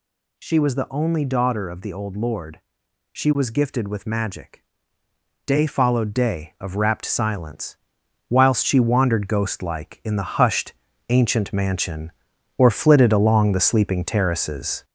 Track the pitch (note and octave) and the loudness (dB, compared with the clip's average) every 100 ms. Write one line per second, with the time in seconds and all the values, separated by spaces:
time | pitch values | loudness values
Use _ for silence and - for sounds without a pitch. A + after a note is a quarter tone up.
0 | _ _ _ _ - D#3+ D3 B2+ - C#3+ | _ _ _ _ -2 0 0 -2 -6 -4
1 | D#3+ E3 C#3 B2+ B2 A2 F#2 F2 G2 F2+ | -2 -2 -2 0 0 -2 -6 -8 -8 -8
2 | G2+ G2 A#2 G#2+ D#2+ D#2 _ _ _ _ | -8 -4 -4 -4 -8 -16 _ _ _ _
3 | _ - D3+ C#3+ B2 A#2 C#3+ B2 G2+ G2+ | _ -4 0 0 -2 -2 -2 -4 -6 -6
4 | A2 A2+ A2 E2+ - - _ _ _ _ | -4 -4 -4 -8 -18 -20 _ _ _ _
5 | _ _ _ _ - C#3 D#3 - B2 A#2+ | _ _ _ _ -2 0 0 0 0 2
6 | A2 G#2+ B2 E2 D#2 _ F#2+ G2 G#2+ A2 | -2 0 -2 -2 -8 _ -6 -2 0 -2
7 | - - A2 G2+ D#2 - - - _ _ | -4 -2 -2 -4 -8 -12 -16 -16 _ _
8 | _ _ _ B2 C3 C3 - C3+ A#2+ B2 | _ _ _ 4 4 4 2 2 2 2
9 | C3 A2+ G2 G#2 G2+ - F2 D#2+ D#2 - | 2 0 0 -2 -2 -4 -6 -6 -8 -10
10 | A2 G#2 F#2 - A#2+ - - _ _ _ | -4 -4 -4 2 2 2 -8 _ _ _
11 | - B2+ A#2+ A#2 G2 G2 G2 F#2 - D#2 | 0 2 2 0 -2 -2 -2 -2 -4 -6
12 | D#2 _ _ _ _ - B2+ - D#3 D3 | -8 _ _ _ _ 4 4 4 4 6
13 | A#2+ G#2 G#2+ A2 G#2 F#2+ - A2+ G2+ F2+ | 6 4 4 4 2 2 2 2 2 -2
14 | F2 G#2+ F#2 E2+ - C#2+ - - _ | 0 0 0 -2 -4 -6 -8 -10 _